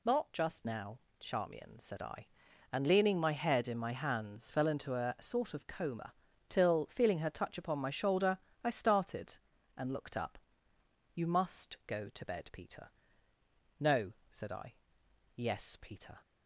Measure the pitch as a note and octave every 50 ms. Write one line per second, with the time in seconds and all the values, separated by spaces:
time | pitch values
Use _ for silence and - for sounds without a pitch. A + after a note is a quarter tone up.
0 | _ A3 B3+ D4+ - _ - - D#3+ D#3+ - - - A#2+ A2+ G#2+ G2 G2+ A2+ -
1 | _ _ _ _ - - - A2+ G2+ - - G#1+ - - A2 A#2+ - - - -
2 | - A1 - - - _ _ _ - - - - - _ - C3+ C#3 C#3+ F3+ G3+
3 | G#3 G#3 G3 F3 D#3+ D#3 D3+ C#3 D#3+ E3 C#3 B2 A#2+ B2 A#2 A#2 A#2 A#2 B2 B2+
4 | D3+ D3 B2+ A2+ G#2+ G#2 G#2 G#2 - - - D3+ D3+ D#3 D3+ C#3+ - C#3+ B2+ B2
5 | A#2+ B2 - - - - - A#3+ A#3+ - - D3 _ - - - F#3 D3 A#2+ G#2+
6 | - - - _ _ _ _ _ _ _ - F#3+ F3+ F3 E3+ D#3+ - - - -
7 | B3 A3+ F#3+ D#3 D#3+ D#3 - - G3+ - - - - - D3+ C#3+ C3 C3+ C#3+ -
8 | - G3+ F#3+ F#3 F#3+ F#3 F#3+ - _ _ _ _ - A#3+ A#3 - - A3+ G#3 G3
9 | F3+ - - - - - - - _ _ _ _ _ _ _ - C3 B2+ C3+ -
10 | _ - - G2 E2 - _ - _ _ _ _ _ _ _ _ _ _ _ _
11 | _ _ _ E3+ E3+ E3 E3+ F3+ F#3+ F3+ - - - - - _ _ - G#2+ G#2
12 | G#2+ G#2 _ - - - F2+ E2+ - - - F#2 F2 - - - - - _ _
13 | _ _ _ _ _ _ _ _ _ _ _ _ _ _ _ _ C#3+ D3+ C#3+ B2
14 | G#2 G#2 - _ _ _ - - - G#2 F#2+ G2+ - A#2 _ _ _ _ _ _
15 | _ _ _ _ _ _ _ - A#2+ A2+ G2+ G2+ - - - - - - G#2 -
16 | - - - - _ _ _ _ _